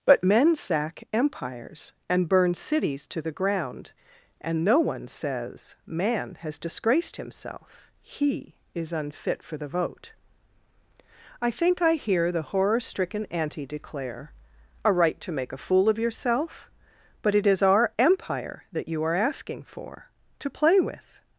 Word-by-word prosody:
But 280 -9 +8
men 235 - +6
sack 160 - -2
empires 155 - -3 0.2
and 180 -1 +2
burn 180 -1 +5
cities 150 - -1
to 160 - -5
the 160 - -4
ground 185 -6 -2 0.5
and 165 0 -1
no 225 - +6
one - - -1
says - - -6
"Man" 190 +2 -2
has 155 -3 -7
disgraced 230 - 0
himself, - - -11
"He" 290 -2 -3 0.2
is 170 -1 -5
unfit 145 -2 -4
for 155 - -8
the 150 -1 -7
vote. 180 - -4 1.3
I 240 - +2
think 355 +8 +1
I 325 -1 +5
hear 180 - +1
the 165 +1 -4
horror 200 +5 +3
stricken 210 -1 -3
Anti 155 -4 -4
declare, 140 - -8 0.5
"A - - +6
right 170 -3 +3
to 175 - -7
make 130 -4 -4
a - - -7
fool 190 +3 +4
of 215 - +1
yourself? 235 +6 -1 0.5
But 210 -1 +3
it 205 0 +3
is 195 -1 +5
our 195 +5 +6
Empire 375 +4 +1
that - - -4
you 160 -1 -2
are 165 +1 +1
asking 220 - -1
for, - - -13 0.3
to 280 - -4
play 330 +8 +5
with! - - -5
185 Hz, 150 wpm, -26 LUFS, 160-235 Hz, 1.3 s, But